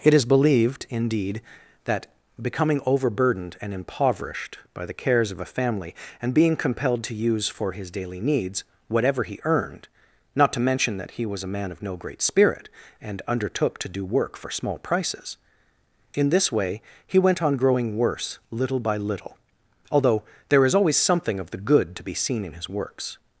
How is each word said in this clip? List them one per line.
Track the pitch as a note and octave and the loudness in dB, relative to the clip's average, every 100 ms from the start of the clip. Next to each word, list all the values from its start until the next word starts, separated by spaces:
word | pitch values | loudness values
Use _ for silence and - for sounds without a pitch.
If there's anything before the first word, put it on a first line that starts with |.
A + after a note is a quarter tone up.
It | D3+ | 8
is | D3 | 6
believed, | A#2+ C3+ D3+ C3 A#2 C3+ - | 6 4 6 6 4 -2 -8
indeed, | A#2 A#2 A2 F#2+ G#2+ - - _ _ | -4 -2 -2 -4 -6 -12 -20 _ _
that, | - G2+ - _ _ - | -4 -4 -4 _ _ -8
becoming | A#2+ - D#3 C#3+ - | -6 0 0 0 2
overburdened | C3+ B2+ G#2 B2+ F#2+ F2+ - | 2 2 2 0 0 -6 -8
and | G#2 | -8
impoverished | F#2+ F2+ - C#3 A2+ D2 D2+ - - _ | -8 -10 0 0 0 -6 -10 -12 -16 _
by | - | -10
the | F2+ | -10
cares | - - A#2+ G#2+ | -4 2 2 2
of | F2+ | -4
a | |
family, | F2+ - B2 G#2 E2+ - - - | -8 -2 -2 -2 -6 -12 -20 -6
and | A#2+ | 0
being | C3 E3 | 4 4
compelled | D#3+ C#3 A#2 C#3 A#2+ | 2 -2 0 0 0
to | A2+ | -4
use | G#2+ A#2 A2 G#2 | -2 0 0 -2
for | - G2+ | -4 -4
his | F#2 F#2 | -4 -8
daily | F#2+ F#2 F2+ | -8 -8 -4
needs | B2 C#3+ F#2 G2 - _ _ | 0 0 -2 -6 -12 _ _
whatever | A2+ B2 C3 | 2 2 0
he | A2 G2+ | -4 -4
earned, | D#3 D#3 D2+ - - _ _ _ _ | 0 0 0 -12 -20 _ _ _ _
not | C3+ C#3+ | 2 2
to | B2 | 4
mention | B2+ C3 - G2 | 0 2 -2 -4
that | F#2+ | -8
he | - | -6
was | A2 G2 | -4 -4
a | F#2 | -6
man | G2+ G2 | -4 -6
of | F2 | -6
no | G2 | -6
great | F2+ D#2+ - | -6 -8 -4
spirit | - - G3+ - - - - _ | 0 4 4 2 -14 -20 -20 _
and | G#2+ G2 - | -8 -8 -2
undertook | A#2+ G#2 - C#3+ - | -2 -2 0 -2 -2
to | G2 | -8
do | F#2+ | -6
work | F#2+ B2 G#2 | -2 -2 -2
for | - - | -8 -10
small | - A2 D#2+ | -6 -6 -6
prices, | - F3+ F3+ - - - _ _ _ _ _ _ _ | -2 -2 -2 -8 -12 -16 _ _ _ _ _ _ _
in | - C#3+ | 0 2
this | F3+ - | 2 2
way | A2 F#2 G#2 - - | 0 -2 -4 -10 -20
he | _ F#3+ | _ 4
went | F#3 F3+ | 4 2
on | D#3+ C#3 | 0 2
growing | C3+ B2+ A#2 | 4 2 0
worse | G#2+ A#2 D#2 - - _ | 0 0 0 -10 -12 _
little | A2+ C3 C3 | -4 -2 -2
by | A2+ G#2+ | -2 -2
little; | G#2 G2 - - _ _ _ _ _ | -2 -4 -6 -16 _ _ _ _ _
although | D3 B2+ G#2+ - - _ | 2 4 2 -2 -20 _
there | C#3+ | 4
is | C3 | 4
always | F#3 F#3 C#3+ | 4 2 2
something | - F3 - G2 | 2 2 0 -4
of | F#2 | -6
the | G2+ | -8
good | G#2 D3 F2 | 4 4 4
to | F#2 | -6
be | G2 | -8
seen | F2+ - A#2 | -6 -4 -4
in | F#2 | -6
his | E2 - | -10 -8
works. | G2 - - - - _ _ | -6 -6 -8 -12 -12 _ _